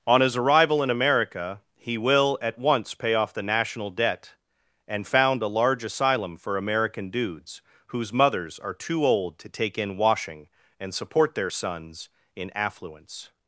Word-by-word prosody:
On 125 +2 +7
his 130 -1 +3
arrival 150 +4 +5
in 135 - -1
America 115 -7 +1
he 120 -1 -5
will 140 +4 +4
at 115 0 -4
once 135 -4 +1
pay 115 -2 -1
off 110 -2 0
the - - -5
national 110 0 -1
debt 90 - -2 0.5
and 105 -2 -5
found 130 +1 +4
a - - 0
large 115 +3 +1
asylum 130 -7 0
for 100 - -5
American 105 -1 -2
dudes 95 -9 -6 0.3
whose 115 -4 -6
mothers 125 - +2
are - - -7
too 165 -2 -3
old 90 - +1
to - - -16
take 110 -2 -4
in 100 -3 -3
washing 95 -8 0 0.3
and 95 -1 -9
support 155 +8 +1
their - - -2
sons 80 -2 -7 0.3
in 90 0 -9
affluence. 100 -7 -7
110 Hz, 165 wpm, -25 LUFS, 100-130 Hz, 0.5 s, On